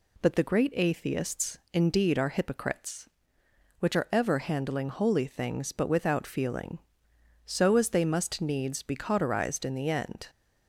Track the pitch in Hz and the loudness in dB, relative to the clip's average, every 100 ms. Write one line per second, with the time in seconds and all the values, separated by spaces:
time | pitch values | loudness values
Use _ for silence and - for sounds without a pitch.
0 | _ - 170 - 160 196 277 - 175 165 | _ 0 2 2 2 2 2 2 0 0
1 | - 131 170 - - - _ 165 170 196 | -4 -4 -4 -6 -6 -8 _ 2 4 4
2 | 190 135 135 - - 139 - - - - | 2 2 0 -2 -4 -4 -4 -4 -8 -14
3 | - _ _ _ _ _ _ _ 175 175 | -18 _ _ _ _ _ _ _ 0 2
4 | - 214 233 139 - 147 135 135 135 - | 2 2 2 0 0 -2 -2 -2 -4 0
5 | 214 180 135 - 123 117 139 - 147 165 | 2 2 0 -4 -4 -4 -6 -4 0 0
6 | 165 143 - - 127 - - 165 _ _ | 2 -2 -2 -4 -2 -4 -8 -12 _ _
7 | _ _ _ _ - - 185 226 220 175 | _ _ _ _ -10 2 6 6 4 2
8 | 165 160 - - 156 139 131 135 - 139 | 2 0 -2 -4 -2 -2 -2 -6 -6 -8
9 | - 208 143 104 78 - 131 131 143 156 | -2 0 2 0 -2 -4 -4 -2 -2 -2
10 | - - - _ _ _ | -4 -10 -14 _ _ _